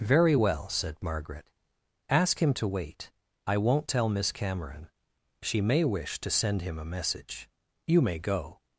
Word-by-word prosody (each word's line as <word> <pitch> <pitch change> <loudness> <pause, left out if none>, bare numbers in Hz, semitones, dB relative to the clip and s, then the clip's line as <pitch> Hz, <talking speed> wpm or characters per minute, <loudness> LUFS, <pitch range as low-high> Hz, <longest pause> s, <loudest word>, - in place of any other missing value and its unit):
"Very 150 +8 +6
well," 110 -8 +2
said 80 - -2
Margaret; 80 -3 -7 0.6
"ask 180 0 +4
him 150 -4 +4
to 115 - -2
wait. 90 -5 -6 0.4
I 100 +1 +1
won't 125 +9 +2
tell 120 -4 +1
Miss 100 -2 0
Cameron. 85 -5 -6 0.5
She 110 - -1
may 135 +11 +3
wish 100 - -2
to - - -6
send 100 -4 +2
him 80 -3 -6
a - - -9
message. 85 +1 -5 0.4
You 170 +1 +6
may 85 - 0
go." 90 -2 -4
100 Hz, 165 wpm, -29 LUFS, 80-125 Hz, 0.6 s, Very